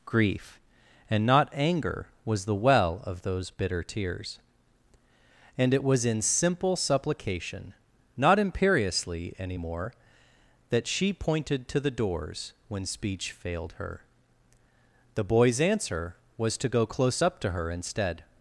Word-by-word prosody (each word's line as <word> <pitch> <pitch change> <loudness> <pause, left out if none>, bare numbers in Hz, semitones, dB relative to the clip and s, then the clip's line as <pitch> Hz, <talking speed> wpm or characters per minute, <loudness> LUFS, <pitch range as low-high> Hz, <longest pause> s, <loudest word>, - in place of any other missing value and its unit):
Grief, 110 -5 0 0.5
and 110 0 +2
not 135 +2 +7
anger, 155 +2 -1 0.2
was 105 -4 -2
the 105 - 0
well 105 -6 +4
of 90 -2 -8
those 95 -1 -4
bitter 90 -3 -3
tears. 90 -3 -6 1.2
And 130 0 +3
it 135 0 +3
was 135 -3 +3
in 110 -2 +1
simple 180 - +3
supplication, 135 - -2 0.4
not 180 +11 +6
imperiously 105 - +1
any 90 -1 -7
more, 85 0 -7 0.8
that 120 -1 +1
she 190 +2 +1
pointed 155 -7 -2
to 145 - 0
the 145 +1 0
doors 105 - -4 0.2
when 100 -2 -7
speech 95 -1 -4
failed 85 -2 -8
her. - - -10 1.1
The 110 - -1
boy's 120 +6 +5
answer 90 - 0 0.2
was 115 -1 -1
to 135 - -1
go 120 -2 +2
close 125 +4 +1
up 180 +1 +2
to 105 - -1
her 85 -2 -4
instead. 85 0 -4
115 Hz, 135 wpm, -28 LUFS, 90-140 Hz, 1.2 s, not